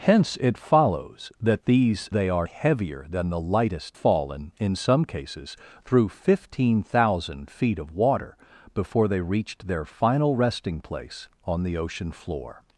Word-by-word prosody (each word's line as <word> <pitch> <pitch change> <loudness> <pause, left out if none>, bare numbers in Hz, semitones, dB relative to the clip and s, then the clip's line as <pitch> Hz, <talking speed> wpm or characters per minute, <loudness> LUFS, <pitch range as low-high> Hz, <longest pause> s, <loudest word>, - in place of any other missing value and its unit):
Hence 195 -3 +5
it 125 -5 +1
follows 155 -1 +2
that 110 -1 +1
these 125 -5 +4
they 100 -2 0
are 85 -2 0
heavier 85 - -2
than 90 -1 -2
the 85 -1 -3
lightest 95 0 -1
fallen, 70 +1 -1
in 95 -3 -1
some 130 - +3
cases, - - -10 0.3
through 120 -4 +4
fifteen 125 - +1
thousand 85 - 0
feet 115 -8 -1
of 75 +1 -11
water, - - +1 0.4
before 110 -2 +1
they 95 -2 0
reached 100 +2 -4
their 85 -5 -3
final 135 - +1
resting 100 -9 -1
place - - -11 0.2
on 85 +1 -2
the 90 -2 -3
ocean 85 0 -6
floor. - - -10
100 Hz, 150 wpm, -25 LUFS, 85-120 Hz, 0.4 s, Hence